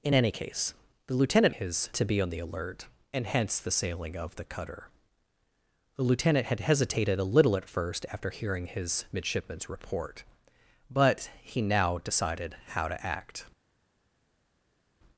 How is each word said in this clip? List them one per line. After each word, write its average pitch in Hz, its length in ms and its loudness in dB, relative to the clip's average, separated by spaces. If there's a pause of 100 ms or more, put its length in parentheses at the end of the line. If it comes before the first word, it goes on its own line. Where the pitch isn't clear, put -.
In 143 120 4
any 120 180 6
case - 420 -6 (340)
the 131 60 -2
lieutenant 139 420 4
his - 440 -4
to 123 100 0
be 101 160 2
on 90 100 2
the 85 100 -6
alert, 85 480 -8 (260)
and 123 140 -4
hence 117 320 0
the - 100 -6
sailing 85 460 -4
of 82 180 -6
the 85 100 -10
cutter. - 440 -10 (1080)
The 139 60 -2
lieutenant 127 460 4
had 110 100 0
hesitated 107 640 2
a 95 40 0
little 113 320 6
at - 140 -6
first 87 420 -4
after 98 180 -6
hearing 92 360 -4
his - 460 -4
midshipman's 90 580 -4
report, - 540 -8 (680)
but 135 400 2 (100)
he - 220 -4
now 98 360 2
decided 82 580 -4 (140)
how 80 180 -2
to - 180 -6
act. - 400 -8 (1700)